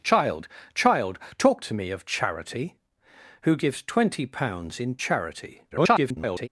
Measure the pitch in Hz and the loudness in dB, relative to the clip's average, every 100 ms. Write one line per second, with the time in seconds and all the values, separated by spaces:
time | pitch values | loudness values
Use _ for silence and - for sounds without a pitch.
0 | - 220 139 78 - - - - 247 175 | 4 4 4 -4 -10 -18 -12 2 4 4
1 | 98 95 - - - - - 110 92 92 | 0 -6 -14 4 4 4 -4 -4 -2 -6
2 | - - 104 82 87 117 160 _ _ _ | -6 -2 -2 -4 -8 -8 -8 _ _ _
3 | _ - - - - 160 151 - - 233 | _ -20 -20 -2 0 2 0 -2 -2 2
4 | 226 - 131 - 131 90 82 - 123 127 | 2 0 -8 -4 -4 -4 -8 -6 -6 -4
5 | - 147 82 - - - _ - 160 139 | -2 -2 -2 -10 -16 -18 _ 0 4 4
6 | 131 127 120 90 120 | 2 -2 -4 -4 -6